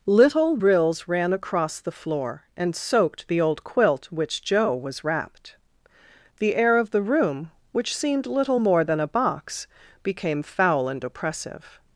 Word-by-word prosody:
Little 290 +10 +6
rills 175 - +3
ran 175 +1 +1
across 175 -4 -2
the 170 - -6
floor, 145 -8 -6
and 175 -1 -2
soaked 215 - 0
the 170 -1 0
old 155 -2 0
quilt 210 - +2
which 160 -2 -4
Joe 210 -2 +2
was 130 +1 -7
wrapped. 155 0 -5 0.8
The 210 -1 +1
air 230 0 +5
of 230 -3 +1
the 210 -1 +1
room, 165 - 0 0.2
which 235 -2 -1
seemed 280 -3 -1
little 265 -2 +1
more 185 -7 +4
than 160 -1 -1
a 150 - -1
box, 235 - -2 0.4
became 170 -6 -3
foul 155 -6 +1
and 130 -1 -6
oppressive. 155 +5 -8
175 Hz, 155 wpm, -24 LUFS, 155-225 Hz, 0.8 s, Little